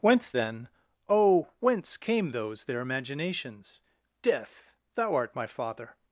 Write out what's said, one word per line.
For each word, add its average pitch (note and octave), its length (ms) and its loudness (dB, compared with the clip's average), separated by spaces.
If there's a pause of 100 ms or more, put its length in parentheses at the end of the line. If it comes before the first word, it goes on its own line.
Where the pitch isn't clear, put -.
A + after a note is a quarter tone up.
Whence, A#3+ 300 6
then, A2+ 380 -2 (400)
oh! G3 400 6 (120)
whence A#3 380 0
came G#3+ 340 0
those A2 320 -6
their A#2+ 160 -4
imaginations? C3 1000 -8 (400)
Death, C#3+ 500 -2 (240)
thou A3+ 180 0
art A#2+ 220 0
my A#2 120 -4
father! A2+ 500 -8 (140)